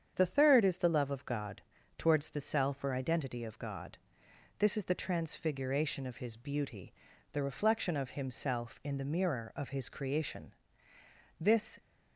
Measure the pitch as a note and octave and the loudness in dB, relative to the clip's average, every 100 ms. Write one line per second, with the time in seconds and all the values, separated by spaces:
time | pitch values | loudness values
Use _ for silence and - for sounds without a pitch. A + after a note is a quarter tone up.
0 | _ - F#3 - D4+ C4 G3 F3 F3 D#3 | _ 0 2 6 6 8 6 2 2 4
1 | C#3 C3+ - A2+ G#2 G2 _ _ _ - | 2 -2 -4 -4 -4 -10 _ _ _ -2
2 | E3 D#3 - D3 - D3+ C#3 C3+ C#3 C3 | 2 2 0 -4 0 2 0 -2 -4 -2
3 | C3 E3 C#3+ B2 A2+ - A2+ F#2 F2 - | 0 -2 -2 -6 -8 -8 -8 -8 -10 -14
4 | _ _ _ - - _ G#3 G#3+ - F3+ | _ _ _ -20 -20 _ 2 2 -2 -2
5 | - E3+ E3 - D#3+ C3+ C3 C#3 D#3 - | 0 0 0 -2 -4 -2 -2 0 0 -2
6 | C3 B2 A#2+ A2+ C#3+ D3 C#3 G#2+ - _ | -6 -6 -8 -6 -4 -2 -2 -6 -14 _
7 | - - _ D3 C#3 - G#3+ A3 - D3+ | -20 -20 _ -4 -4 2 2 2 0 -2
8 | C3 - C3+ - C#3 B2 A#2 - C#3+ C#3 | -4 -4 -2 -2 0 -2 -4 -8 -6 -4
9 | C3+ E3 F#3 B2+ A2+ - C#3 C#3 B2 - | -2 0 2 0 -4 -8 -4 -4 -4 -4
10 | C3+ D3 D3+ G2 G2+ _ _ _ _ - | -2 0 -2 -8 -12 _ _ _ _ -20
11 | - - _ _ E3+ A3+ - - _ _ | -20 -20 _ _ 2 4 2 -2 _ _
12 | _ | _